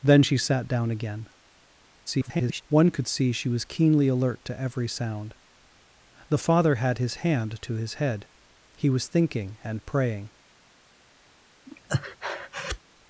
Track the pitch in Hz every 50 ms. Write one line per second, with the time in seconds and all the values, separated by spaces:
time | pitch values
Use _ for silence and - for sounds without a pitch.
0 | - 139 143 143 139 - 143 123 - - 139 127 120 123 123 120 117 117 113 107
1 | 113 107 104 110 110 - _ _ _ _ _ _ _ _ _ _ _ _ _ _
2 | _ - - 139 131 - - 143 123 120 - - _ _ 147 151 165 175 - -
3 | 120 - - - 135 127 117 - - 127 120 117 - _ - - 160 156 156 147
4 | 143 135 127 127 131 127 117 - _ - 120 - 131 123 - 127 120 117 - -
5 | 120 113 107 104 107 110 - _ _ _ _ _ _ _ _ _ _ _ _ _
6 | _ _ _ - - _ 151 135 - - 165 170 170 156 143 107 127 127 123 117
7 | 123 120 - - - 170 156 123 110 107 113 - - - 117 110 113 113 - -
8 | 147 135 113 101 - _ _ _ _ _ _ _ _ _ _ - - 143 131 127
9 | - - - 170 170 160 - 120 101 95 107 - - 117 110 107 _ - - 143
10 | 131 120 110 101 101 107 _ _ _ _ _ _ _ _ _ _ _ _ _ _
11 | _ _ _ _ _ _ _ _ _ _ _ _ _ 269 - - _ _ - -
12 | - - - _ - - - - - - - - - - - - _ _ _ _
13 | _